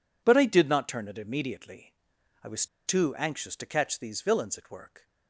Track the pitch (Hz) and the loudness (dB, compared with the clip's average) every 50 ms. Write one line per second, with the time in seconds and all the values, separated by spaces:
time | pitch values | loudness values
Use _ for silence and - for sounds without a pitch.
0 | _ _ _ _ _ 233 240 277 285 220 - 180 160 135 151 143 123 - - 120 | _ _ _ _ _ 6 6 6 6 6 6 4 6 6 2 0 0 -4 -8 -8
1 | 104 101 98 110 104 104 123 147 139 131 101 85 - - 98 - - _ _ _ | -8 -8 -10 -10 -8 -6 -4 -4 -4 -4 -8 -10 -12 -18 -18 -20 -20 _ _ _
2 | _ _ _ _ _ _ _ _ - 110 107 107 - _ _ _ _ - - 185 | _ _ _ _ _ _ _ _ -14 -10 -6 -6 -8 _ _ _ _ -2 0 0
3 | 175 143 120 - 143 160 143 - - 98 - _ 120 _ - 156 135 - - - | 0 0 0 -4 -4 -4 -4 -8 -10 -12 -12 _ -12 _ -2 -2 -2 -2 -4 -8
4 | 127 113 107 - - 190 226 196 120 101 - - _ _ - 92 - - _ - | -8 -10 -10 -4 0 0 0 0 0 -4 -8 -10 _ _ -16 -16 -16 -20 _ -20
5 | _ _ _ _ _ | _ _ _ _ _